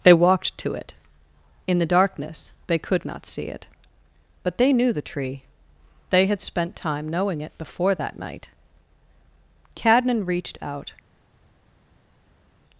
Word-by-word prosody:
They 180 - +12
walked 175 +2 +4
to - - -2
it. - - -9 0.7
In 180 -1 +3
the 170 - +3
darkness 165 -3 +1 0.2
they 170 -2 +2
could 180 +3 -1
not - - -8
see - - -4
it, - - -10 0.8
but 180 -1 -2
they 260 +3 +5
knew 245 0 +4
the 150 - -4
tree: 135 -1 -6 0.7
they 185 +1 +6
had 200 -1 0
spent 170 +1 -2
time 150 -3 -4
knowing 175 +1 -1
it 150 - -9
before 180 +4 0
that - - -5
night. - - -11 1.3
Cadnan 235 -1 +4
reached 180 0 -3
out 145 0 -8
180 Hz, 135 wpm, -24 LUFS, 160-195 Hz, 1.3 s, They